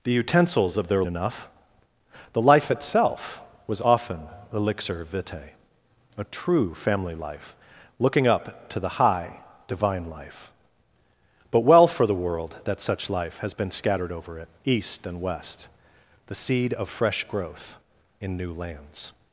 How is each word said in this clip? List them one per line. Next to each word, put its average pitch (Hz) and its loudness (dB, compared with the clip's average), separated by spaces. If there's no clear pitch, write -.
The 123 0
utensils 120 4
of 98 -2
their 95 2
enough: 87 -4
the 113 2
life 139 6
itself - -2
was 107 -4
often 117 2
elixir 104 -2
vitae 80 -8
a 107 -6
true 120 0
family 95 -2
life, 76 -12
looking 131 2
up - 0
to - -6
the 90 -6
high, 90 2
divine 92 -2
life. 73 -16
But 117 4
well 165 10
for 127 2
the 98 0
world 85 -4
that 101 -4
such - -4
life 87 -4
has 107 -6
been 95 -4
scattered 92 -2
over 82 -10
it, 82 -14
east 123 -2
and 87 -8
west, 87 -6
the 98 -10
seed 123 0
of 101 -6
fresh - 0
growth 87 -8
in 92 -6
new 90 -6
lands. 80 -12